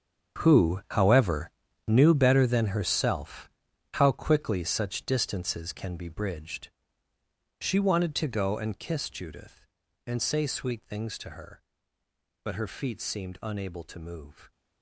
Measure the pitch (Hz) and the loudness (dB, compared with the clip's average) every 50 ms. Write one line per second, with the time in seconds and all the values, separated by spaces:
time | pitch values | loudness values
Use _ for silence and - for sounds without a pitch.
0 | _ _ _ _ _ _ _ - - 160 156 113 87 82 90 98 - _ - 110 | _ _ _ _ _ _ _ 2 6 8 8 8 8 6 0 -4 -6 _ 2 4
1 | 98 98 117 135 117 92 78 76 80 - _ _ _ _ _ _ _ - 110 123 | 6 8 6 6 6 2 -2 -2 -4 -8 _ _ _ _ _ _ _ 4 6 8
2 | 147 165 165 139 131 127 131 135 131 120 120 117 113 101 95 107 98 - - - | 8 8 6 6 4 4 6 4 4 4 2 0 0 0 0 -2 -2 -2 -2 0
3 | - 120 98 73 76 - - - - _ _ _ _ _ _ _ _ _ - - | 0 0 0 -2 -6 -12 -14 -18 -20 _ _ _ _ _ _ _ _ _ 0 4
4 | 143 139 135 - - - 156 151 - - 104 90 85 - - - 107 95 - - | 4 4 4 0 2 2 2 2 2 -2 -2 -2 -2 -4 -2 -2 -4 -4 -6 -10
5 | - - 131 123 - - - 92 90 - - 85 82 87 - - - 92 90 82 | -4 -2 -2 -2 0 -2 -4 -4 -4 -4 -6 -6 -8 -10 -10 -8 -8 -8 -6 -6
6 | 87 85 80 - 104 98 85 78 78 78 - - - - _ _ _ _ _ _ | -8 -8 -4 -4 -4 -4 -4 -6 -8 -10 -12 -12 -12 -18 _ _ _ _ _ _
7 | _ _ _ _ _ _ _ _ _ _ _ _ - - - 196 196 196 170 170 | _ _ _ _ _ _ _ _ _ _ _ _ -6 -2 0 0 2 2 2 2
8 | 175 165 147 - 160 131 110 107 98 98 101 117 107 110 104 _ - - 165 147 | 0 0 -2 -4 -4 -2 -2 0 0 0 0 -2 -2 -4 -6 _ -6 -6 -6 -6
9 | - - - - 90 80 78 82 - - - _ _ _ _ _ _ _ _ _ | -6 -8 -10 -10 -12 -10 -12 -14 -16 -18 -20 _ _ _ _ _ _ _ _ _
10 | _ - 120 117 - - - 151 156 139 - - - 127 120 113 _ _ 104 104 | _ -6 -4 -4 -2 -2 -2 -2 -2 -2 -4 -4 -4 -4 -4 -4 _ _ -6 -6
11 | 113 110 - - - 92 82 85 82 80 - _ _ _ _ _ _ _ _ _ | -4 -6 -8 -10 -12 -14 -12 -14 -14 -16 -18 _ _ _ _ _ _ _ _ _
12 | _ _ _ _ _ _ _ _ _ 110 95 95 110 101 - - 139 131 110 92 | _ _ _ _ _ _ _ _ _ -6 -4 -4 -6 -6 -6 -6 -4 -6 -4 -6
13 | - - - 107 95 92 90 - - 110 104 101 98 92 85 85 82 - - 87 | -8 -8 -6 -6 -6 -8 -8 -8 -6 -6 -4 -4 -6 -6 -8 -10 -12 -12 -12 -12
14 | 80 85 85 80 71 73 73 - - - _ _ _ _ _ _ | -10 -10 -10 -10 -12 -14 -18 -20 -20 -20 _ _ _ _ _ _